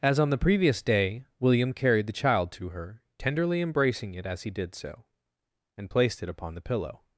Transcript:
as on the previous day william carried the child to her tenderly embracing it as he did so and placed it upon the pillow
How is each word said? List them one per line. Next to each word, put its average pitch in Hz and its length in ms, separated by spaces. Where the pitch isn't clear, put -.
as 139 160
on 147 120
the 139 60
previous 180 440
day 107 440
william 127 340
carried 113 340
the 110 60
child 104 400
to 92 160
her 87 340
tenderly 170 420
embracing 135 540
it 92 100
as 90 160
he - 80
did 95 240
so - 320
and 101 140
placed 123 340
it 87 60
upon 85 260
the 85 60
pillow 101 400